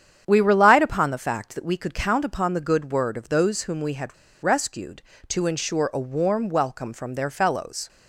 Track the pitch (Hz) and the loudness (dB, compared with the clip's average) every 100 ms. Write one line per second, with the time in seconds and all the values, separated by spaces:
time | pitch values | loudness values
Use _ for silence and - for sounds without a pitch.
0 | _ _ - 208 202 196 202 262 311 196 | _ _ 2 4 6 8 8 8 6 0
1 | 147 131 - 117 - - 165 180 170 - | -2 -2 -4 -6 -6 -10 -6 -4 -4 -4
2 | 196 240 285 190 180 175 151 156 143 135 | -2 -2 -2 -2 -2 -2 0 -2 0 -2
3 | 123 113 - 151 185 208 - 156 151 139 | -2 -4 -2 2 2 -2 -6 -4 -4 -6
4 | 131 _ _ _ 165 269 - - 80 - | -10 _ _ _ 0 0 -2 -10 -12 -14
5 | _ - - - 170 160 - 160 147 139 | _ -20 -8 -2 -2 -2 -4 -2 -2 -2
6 | 127 139 180 214 220 160 131 - 120 117 | -6 -2 0 0 -2 -2 -2 -4 -12 -10
7 | 123 127 139 - 190 120 - - - _ | -10 -6 -6 0 0 0 -6 -12 -14 _